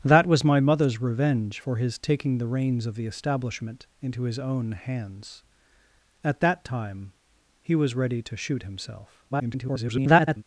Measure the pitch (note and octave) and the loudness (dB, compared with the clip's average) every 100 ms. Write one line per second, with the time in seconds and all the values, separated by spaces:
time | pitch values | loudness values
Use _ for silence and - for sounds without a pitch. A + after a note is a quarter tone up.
0 | C3+ D#3 F3+ D#3 D3 C#3+ C#3 D#3 C#3+ A2 | 8 6 8 4 6 4 4 4 2 0
1 | B2 A#2 D3 B2 G#2+ - - A#2 B2 - | -4 0 2 0 -2 -6 -6 -2 -2 -4
2 | - C#3+ C#3 B2+ A#2 C3 C3 A#2+ A2+ G#2+ | -2 0 0 -2 -2 -2 0 0 -4 -6
3 | A2+ - D3 C3+ B2 - A2+ B2 - _ | -8 -6 -4 -2 -4 -6 -10 -12 -20 _
4 | C3+ B2 B2 A#2 C3 C3 A2+ G#2 - B2+ | -8 -4 -4 -4 -4 -4 -4 -6 -6 -8
5 | G2+ G2 - - _ _ _ _ _ _ | -8 -14 -18 -20 _ _ _ _ _ _
6 | _ _ D3+ C#3 E3+ F3+ - B2 G#2 G2 | _ _ -4 2 2 0 -6 -8 -8 -10
7 | G2 _ _ _ _ _ - E3 C#3+ B2 | -14 _ _ _ _ _ -2 0 2 0
8 | B2+ A#2+ - A2 - C3 F#2+ G2 - G#2 | -2 -4 -6 -10 -6 -6 -6 -12 -12 -14
9 | - _ _ C#3 A#2+ C3 B2+ B2+ A#2 A#2+ | -18 _ _ -2 -2 -4 -4 -4 -2 0
10 | C3+ E3 D#3+ A2 | 6 6 6 -2